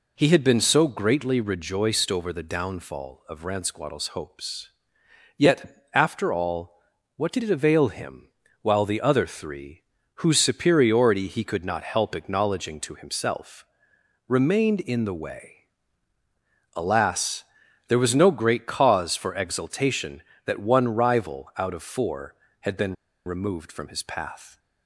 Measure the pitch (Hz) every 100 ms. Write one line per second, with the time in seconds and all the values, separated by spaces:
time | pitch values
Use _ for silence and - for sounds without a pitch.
0 | _ _ 147 170 131 120 - 147 160 104
1 | 101 143 131 127 104 92 82 95 110 107
2 | - 92 87 85 80 87 92 92 - 71
3 | 67 65 - 78 85 95 - - 76 76
4 | - 92 76 - - - - _ _ _
5 | _ _ _ - 143 - - _ _ 131
6 | 156 - 190 87 87 87 87 _ _ _
7 | _ - 156 254 220 156 151 156 127 87
8 | 71 64 _ _ _ _ 107 104 101 107
9 | 120 135 85 - 78 71 69 78 _ _
10 | _ - 170 147 - - 175 165 120 113
11 | 123 98 95 110 107 101 90 82 - 113
12 | 107 85 - 98 104 95 - 78 - 76
13 | - - 120 - - - _ _ _ _
14 | _ _ _ 127 135 208 220 202 - 120
15 | 107 87 73 64 - _ _ _ _ _
16 | _ _ _ _ _ _ _ - 87 110
17 | 101 92 - - _ _ _ _ _ 123
18 | 123 131 190 135 113 117 - - 135 98
19 | 85 - 98 92 90 - 85 - 135 -
20 | 76 71 _ _ - 104 104 131 123 110
21 | 120 120 90 69 69 - 92 87 - -
22 | 107 71 71 _ _ _ - 95 98 90
23 | _ _ 90 90 101 87 78 - 76 92
24 | - - 78 - - _ _ _